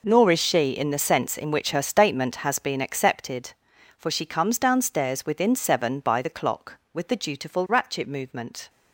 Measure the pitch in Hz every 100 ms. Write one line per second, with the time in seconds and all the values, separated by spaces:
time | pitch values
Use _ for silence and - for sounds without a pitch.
0 | 208 233 208 165 - 175 139 - 147 143
1 | - 156 123 - 151 151 - 143 - -
2 | 208 127 127 - 143 139 143 135 131 -
3 | 202 - - 127 - - _ _ - _
4 | 165 - 160 160 185 240 262 254 - 160
5 | 131 131 - 151 196 254 - 131 120 135
6 | 131 117 156 - 135 - - - _ 156
7 | 175 226 - 139 - 180 185 247 - -
8 | 139 139 131 131 120 - - _ _